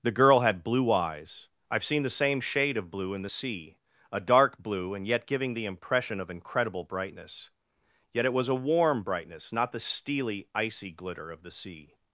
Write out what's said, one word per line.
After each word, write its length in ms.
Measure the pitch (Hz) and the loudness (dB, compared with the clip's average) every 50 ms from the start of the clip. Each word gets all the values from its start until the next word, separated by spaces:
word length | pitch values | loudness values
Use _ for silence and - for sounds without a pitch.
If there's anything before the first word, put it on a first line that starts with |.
| - | -2
The 80 | 117 | 0
girl 280 | 104 110 135 135 139 123 | 4 6 8 8 8 8
had 240 | 123 113 98 90 82 | 6 4 2 2 -2
blue 280 | 113 120 131 131 117 | 0 2 2 4 4
eyes. 560 | 107 92 85 80 78 73 76 - - - - _ _ _ _ _ | 4 4 2 0 -4 -8 -12 -14 -18 -20 -20 _ _ _ _ _
I've 140 | - 110 - | -4 -2 0
seen 180 | - 151 147 | 0 0 0
the 80 | 139 127 | 0 -2
same 320 | - - 143 139 139 131 | 0 0 0 2 2 0
shade 340 | 120 - - 143 139 143 127 | -2 -2 0 0 0 2 0
of 140 | 110 92 85 | -2 -4 -4
blue 240 | 87 98 95 95 98 | -6 -4 -4 -4 -4
in 80 | 98 | -6
the 80 | 95 | -6
sea, 500 | 101 - - - 131 107 87 78 80 - _ _ _ _ _ _ _ | -6 -6 -6 -6 -6 -8 -8 -12 -16 -20 _ _ _ _ _ _ _
a 100 | - 104 | -6 -6
dark 360 | 95 101 123 127 139 135 - | 2 6 8 8 8 6 2
blue 360 | - - 110 101 92 92 92 101 | -8 -4 -2 -2 -2 -2 -4 -4
and 120 | 98 95 | -6 -2
yet 200 | 104 120 120 - | -2 -2 -2 0
giving 280 | - 139 131 135 127 117 | -2 -2 -2 -2 -4 -4
the 120 | 117 110 | -4 -6
impression 540 | 101 95 90 - - 131 127 120 - 110 95 | -6 -8 -10 -4 0 0 0 0 -2 -6 -6
of 80 | 92 85 | -6 -8
incredible 560 | 87 85 - - - 127 120 110 92 92 82 | -8 -12 -12 -4 -2 -2 -2 0 -2 -8 -8
brightness. 640 | _ 95 92 95 95 - 90 80 80 - - - - _ _ _ _ _ _ _ _ _ _ _ _ _ | _ -6 -6 -6 -6 -10 -16 -18 -16 -16 -16 -16 -18 _ _ _ _ _ _ _ _ _ _ _ _ _
Yet 120 | 117 120 | 0 0
it 80 | 131 123 | 2 2
was 140 | 127 127 | 2 2
a 80 | 131 131 | 2 0
warm 480 | 127 127 143 160 170 170 156 143 117 95 | 0 0 2 2 4 4 4 2 0 0
brightness, 480 | 98 92 87 80 85 85 78 - - | -2 -4 -4 -4 -10 -16 -16 -12 -4
not 200 | 113 117 123 120 | -2 -2 -2 -2
the 80 | - 113 | -2 -6
steely, 680 | - - - - - - 143 139 131 113 104 98 - _ - | -4 -4 -4 -4 -4 -4 -4 -2 -2 -2 -4 -6 -10 _ -4
icy 380 | 107 110 113 - - 101 95 | -2 -2 -2 -4 -8 -10 -12
glitter 380 | 80 82 90 92 87 - 78 82 | -12 -10 -8 -8 -8 -8 -10 -12
of 140 | 82 78 87 | -14 -14 -12
the 80 | 87 | -12
sea. 440 | - - - 98 85 78 76 _ _ _ _ _ | -10 -10 -10 -12 -12 -16 -18 _ _ _ _ _